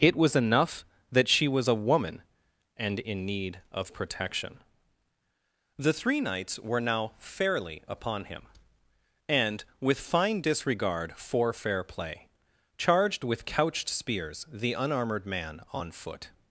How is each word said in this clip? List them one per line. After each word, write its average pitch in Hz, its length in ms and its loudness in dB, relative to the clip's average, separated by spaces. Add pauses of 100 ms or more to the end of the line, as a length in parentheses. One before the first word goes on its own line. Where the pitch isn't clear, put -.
It 156 140 6
was 151 200 4
enough 123 480 4 (280)
that 127 160 6
she - 200 4
was 135 200 2
a 120 80 4
woman 110 480 0 (520)
and 104 220 -2
in 98 260 -4
need 95 380 -4 (100)
of - 220 -6
protection. - 640 -6 (1200)
The 143 160 2
three 277 260 0
knights 95 380 -4
were 120 240 -2
now 113 380 0
fairly 120 680 -4
upon 104 360 -4
him, - 240 -12 (800)
and 110 340 2 (160)
with 139 200 2
fine 190 420 2
disregard 101 760 0
for 120 360 0
fair 98 300 -2
play, - 460 -10 (500)
charged 190 440 2
with 117 220 -2
couched - 440 0
spears 82 600 -4
the 117 220 -2
unarmored 113 540 -2
man 85 340 -4 (100)
on 85 200 -6
foot. - 400 -12 (200)